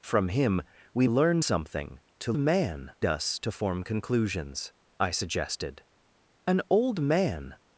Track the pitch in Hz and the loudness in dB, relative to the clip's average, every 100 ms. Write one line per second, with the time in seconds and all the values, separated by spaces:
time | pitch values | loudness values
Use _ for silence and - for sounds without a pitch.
0 | - 110 92 110 127 92 - - - 123 | 2 2 2 2 2 2 -2 -18 -6 2
1 | 127 120 165 170 - 90 78 76 71 67 | 4 4 4 2 2 0 0 -6 -8 -14
2 | _ _ - 127 143 185 127 73 65 - | _ _ -2 0 2 2 0 -4 -10 -2
3 | 95 76 - - 113 - 101 90 90 107 | 0 0 -4 -4 -6 -2 -2 -2 -2 -4
4 | - 123 107 87 71 67 - _ _ _ | 0 0 0 -2 -6 -10 -12 _ _ _
5 | 92 - 85 87 76 - 73 67 _ _ | -2 -2 -2 -2 -4 -6 -8 -10 _ _
6 | _ _ _ _ - - - 202 254 196 | _ _ _ _ 0 0 2 2 2 0
7 | 143 165 180 80 69 - _ | 2 2 2 -2 -8 -16 _